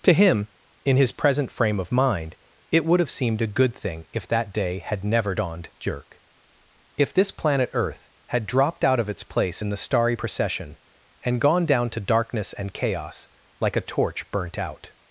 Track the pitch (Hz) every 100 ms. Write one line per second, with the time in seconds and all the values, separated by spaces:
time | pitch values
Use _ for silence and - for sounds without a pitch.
0 | - 156 202 113 104 _ _ _ 143 131
1 | 131 - 147 135 131 - 113 101 90 123
2 | 135 92 80 - _ _ _ 165 160 175
3 | 165 - 123 110 107 101 131 - 95 82
4 | 80 110 - 113 104 107 92 92 - 101
5 | 104 113 104 92 90 82 82 _ - 71
6 | - - _ _ _ _ _ _ _ -
7 | 139 - 196 - 156 139 127 - 90 73
8 | - _ _ 127 107 127 143 - 143 127
9 | 104 104 - - 95 - 104 101 - 123
10 | 120 117 113 - 101 - 78 73 _ _
11 | _ _ 123 123 139 175 160 127 117 -
12 | 98 113 113 110 101 - 98 - 120 87
13 | 78 - - _ _ _ 107 113 - -
14 | 101 - - 101 87 - 87 71 - _
15 | _